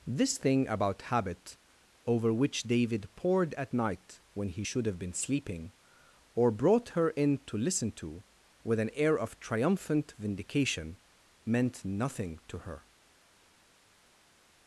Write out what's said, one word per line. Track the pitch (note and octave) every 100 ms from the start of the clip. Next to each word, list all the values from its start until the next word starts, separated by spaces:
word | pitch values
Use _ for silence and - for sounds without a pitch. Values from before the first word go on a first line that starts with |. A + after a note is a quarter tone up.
| -
This | C3 C4+ -
thing | C#3 C3+ C3
about | G#2+ G2+ -
habit, | - A#2+ G2 E2+ - - _ _ _ _ -
over | A#2+ A2+
which | A2+ C#3+ -
David | A2 A#2+ A#2 A2+ -
pored | - F3+ F#3 E3+
at | C#3 C3+
night | B2 A2+ F2 - - _
when | - G2+
he | F2
should | G2+ B2+
have | G#2+ F2+
been | F#2
sleeping, | - - C#3 - E2+ E2 _ _ - - _ _
or | - A#2+
brought | G#2+ D3+ A#3 -
her | F3 E3
in | - C#3+ C#3 -
to | G#2
listen | B2+ - A2
to, | - E2 E2 - _ _ _
with | A#2 A2
an | A2
air | C#3 D3+ D3+
of | A2 -
triumphant | - A2 C#3+ F#3+ - D3+ - -
vindication, | G#2+ G2 - C#3+ C3 - D#2+ F2+ _ _ _ _ -
meant | A#2+ B2 -
nothing | F#2+ G2 C3+ - F#2 D#2+ -
to | F2
her. | F2+ D2 - _ _ _ _ _ _ _ _ _ _ _ _ _ _ _ _ _